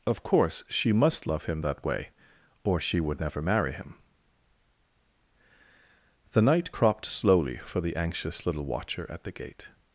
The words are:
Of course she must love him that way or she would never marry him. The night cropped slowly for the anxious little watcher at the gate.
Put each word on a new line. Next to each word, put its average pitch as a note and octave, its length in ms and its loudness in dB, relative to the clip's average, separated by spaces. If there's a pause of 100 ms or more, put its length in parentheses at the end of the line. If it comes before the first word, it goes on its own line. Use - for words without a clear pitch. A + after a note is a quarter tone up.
Of A#2 160 -2
course A2 440 2
she - 240 0
must B2+ 360 2
love D#2 180 -2
him D#2+ 160 -4
that D2+ 240 -4
way A1+ 260 -4 (540)
or F2+ 160 2
she - 200 0
would D2+ 220 -2
never D#2 220 -4
marry F2 300 0
him. - 280 -14 (2250)
The A2 100 6
night E3 300 4
cropped - 360 2
slowly D#2 520 4
for - 220 -6
the E2+ 160 -4
anxious E2 500 -4
little D2+ 200 -2
watcher B1+ 440 -6
at - 140 -12
the - 80 -10
gate. - 380 -14 (240)